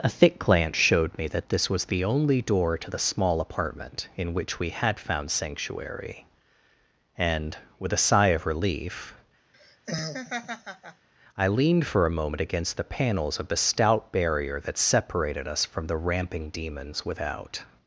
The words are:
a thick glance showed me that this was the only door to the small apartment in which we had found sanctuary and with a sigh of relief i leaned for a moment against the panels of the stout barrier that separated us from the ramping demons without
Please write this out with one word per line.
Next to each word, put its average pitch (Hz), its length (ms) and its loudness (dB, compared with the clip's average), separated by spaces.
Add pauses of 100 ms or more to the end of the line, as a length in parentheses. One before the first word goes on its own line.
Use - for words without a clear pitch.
a 120 60 4
thick 170 320 6
glance 85 400 4
showed 82 420 4
me 80 120 -4
that - 180 -4
this - 220 0
was 95 160 0
the 90 180 0
only 135 380 2
door 87 360 2
to - 140 -10
the - 60 -6
small 90 420 0
apartment - 800 -6
in 85 160 -4
which - 260 -4
we 85 100 -2
had 110 300 -2
found 73 320 -4
sanctuary - 960 -8 (920)
and 78 380 -2 (240)
with 90 140 -2
a 85 100 0
sigh 104 240 6
of 82 180 2
relief 80 680 -2 (2250)
i - 80 4
leaned 147 400 4
for 90 180 4
a 82 60 4
moment 78 320 -2
against 85 340 -2
the - 80 -4
panels 92 560 -2
of 92 80 -8
the 87 80 -2
stout - 560 2
barrier 73 480 0
that - 160 -6
separated 73 680 0
us 76 180 -2
from 82 220 -6
the 82 100 -2
ramping 85 540 -2
demons 76 560 -8
without - 580 -6 (220)